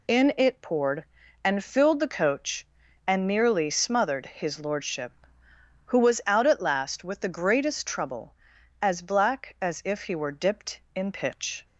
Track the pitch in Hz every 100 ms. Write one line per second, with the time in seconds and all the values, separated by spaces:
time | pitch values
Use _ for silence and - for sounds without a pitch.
0 | - 240 277 262 262 - - 160 139 147
1 | - _ - _ 196 202 - 262 294 302
2 | 302 - 156 139 - - - _ _ _
3 | - 190 190 208 233 196 151 - - 240
4 | 180 135 127 - 160 147 147 147 - -
5 | 123 _ _ _ _ - _ _ - 247
6 | 240 233 - 208 262 285 170 139 135 -
7 | 180 202 196 165 180 247 294 285 - -
8 | 147 120 - _ _ _ _ _ 202 175
9 | 175 196 208 262 - - 180 160 196 202
10 | - 165 147 143 180 208 - - _ 190
11 | 196 - 135 - - - _